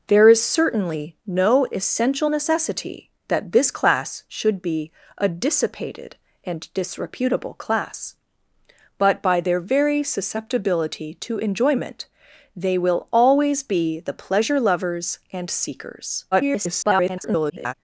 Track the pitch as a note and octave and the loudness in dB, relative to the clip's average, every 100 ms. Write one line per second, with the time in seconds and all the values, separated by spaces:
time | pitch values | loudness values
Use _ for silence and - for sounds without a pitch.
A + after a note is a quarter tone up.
0 | - G#3 A3 A3+ - - E4 G#3+ F3+ D#3 | 4 8 10 8 6 2 2 0 -2 -4
1 | D3+ _ - F3+ F#3+ C4 C#4 F#3+ - - | -8 _ -4 0 4 4 2 -2 -4 0
2 | C#4 C#4 D4+ D4 D4 D#4+ - F#3 - - | 0 0 -2 -2 0 0 -2 -4 -8 -12
3 | _ _ - E3+ E3+ A3 C#4 - F#3 C3+ | _ _ -4 -4 2 2 2 2 2 2
4 | C#3 - _ - G#3+ G3 F3 D#3+ D#3 _ | -2 -12 _ -2 -2 -2 -4 -6 -6 _
5 | - - G3 E3+ B3+ - A#3+ - C#3+ - | -20 -2 -2 0 0 2 0 -4 -10 -10
6 | C2 - _ _ - E3 - - F3 - | -16 -18 _ _ -8 -8 -6 -6 -4 -6
7 | E3 - B3 A3 - - - A3 - - | -8 -2 0 0 -4 -12 -4 -4 -4 -10
8 | - _ _ _ _ _ _ _ _ _ | -12 _ _ _ _ _ _ _ _ _
9 | G3 - F#3 F3+ F3 F3+ F3 C#4 D4 D4 | 2 2 0 0 2 -2 2 2 2 0
10 | C#4+ - - A3 A3 B3 F#3+ F3 D#3 - | -2 -4 -4 -6 -4 -2 0 0 -2 -6
11 | D#3 E3 - A3+ A3 F#3+ C4 C4 - - | -12 -12 -8 -4 -4 0 0 0 -4 -12
12 | - _ _ - _ F3+ F#3 F#3 F3+ F3 | -20 _ _ -20 _ -6 -2 0 2 0
13 | - A#3 B3 C#4 C#4+ C#4 - F3+ E3 D#3+ | 0 4 6 4 2 -2 -2 0 0 -4
14 | - - - G3 A3+ C#4+ A3+ F3 F3+ F3 | -8 -10 -2 0 2 2 2 0 -2 -4
15 | F3 - _ F#3 F3+ - - - - - | -6 -8 _ -10 -6 -4 -4 -8 -14 -14
16 | - - - F#3+ C#4 C4+ F3+ - - F#3+ | -10 -10 -2 0 0 -2 -4 -2 0 2
17 | F3+ F#3 - F3 D3+ E3 B2 C3 | 0 -4 -2 0 0 -4 -8 -8